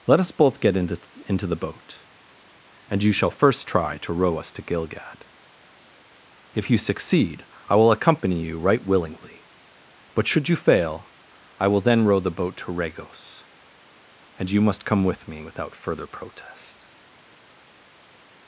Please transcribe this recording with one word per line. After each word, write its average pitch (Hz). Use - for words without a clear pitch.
"Let 147
us 185
both -
get 98
into 87
into 98
the 85
boat, -
and 101
you 104
shall 101
first -
try 78
to -
row 85
us -
to -
Gilgad. -
If 107
you 113
succeed, 98
I 101
will 110
accompany 95
you 80
right 95
willingly; 87
but 110
should 151
you 175
fail, 87
I 98
will 101
then 113
row 98
the 90
boat 92
to -
Regos, -
and 95
you 101
must 104
come 101
with 92
me 78
without -
further 78
protest." -